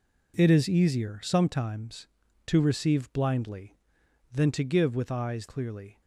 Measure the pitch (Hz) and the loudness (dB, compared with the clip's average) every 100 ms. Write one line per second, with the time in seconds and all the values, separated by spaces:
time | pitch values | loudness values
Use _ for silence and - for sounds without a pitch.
0 | _ _ _ - 170 160 139 175 175 131 | _ _ _ 2 6 6 4 2 2 0
1 | 107 104 - 180 175 - 113 107 113 - | -4 -8 -2 2 2 0 -4 -6 -10 -14
2 | - _ _ _ - 160 147 135 160 147 | -20 _ _ _ 0 2 2 0 0 -2
3 | 123 135 135 131 107 101 98 _ _ _ | -2 -4 -2 -2 -4 -12 -16 _ _ _
4 | _ _ _ 123 147 - 131 175 156 120 | _ _ _ 0 0 0 0 2 2 -2
5 | 123 123 120 117 107 - 120 104 101 _ | -4 -4 -4 -6 -8 -8 -8 -10 -16 _